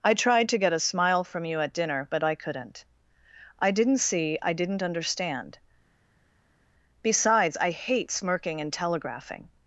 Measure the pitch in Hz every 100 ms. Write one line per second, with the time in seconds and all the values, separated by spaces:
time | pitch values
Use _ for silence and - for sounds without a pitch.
0 | 202 220 247 233 233 226 190 165 - 180
1 | 180 180 180 175 165 160 147 - 165 139
2 | 139 160 156 156 170 135 117 - _ _
3 | _ _ _ - - _ 196 202 233 269
4 | - 180 156 160 - 165 180 196 180 170
5 | 160 - 180 131 - - _ _ _ _
6 | _ _ _ _ _ _ _ _ _ _
7 | 220 214 220 226 175 - 180 165 - 254
8 | - - 185 180 175 156 151 - 175 165
9 | 135 120 - - - _